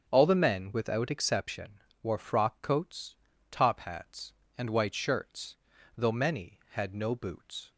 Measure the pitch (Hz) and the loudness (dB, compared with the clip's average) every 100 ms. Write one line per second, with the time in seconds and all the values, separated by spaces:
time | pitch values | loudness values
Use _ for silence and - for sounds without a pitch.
0 | _ 127 156 185 156 95 95 113 - 110 | _ 6 6 6 4 2 -4 -4 -2 -2
1 | 123 147 - 104 - - 92 104 _ _ | -2 -4 0 -2 -2 -12 -14 -18 _ _
2 | 113 107 - 117 110 _ - 143 180 - | -4 -4 0 2 2 _ -2 -2 -2 -14
3 | - _ _ _ _ - 127 - - 85 | -14 _ _ _ _ 2 2 2 -8 -12
4 | - - - _ _ - 120 110 107 - | -12 -16 -16 _ _ -8 0 2 0 -2
5 | - 127 - - - - _ _ - - | 0 -2 -2 -14 -16 -16 _ _ -20 -2
6 | 117 117 147 139 87 - _ - 98 101 | 0 2 -2 -2 -8 -18 _ -6 -4 -2
7 | 107 120 101 76 - - - | -2 -2 -6 -8 -12 -14 -14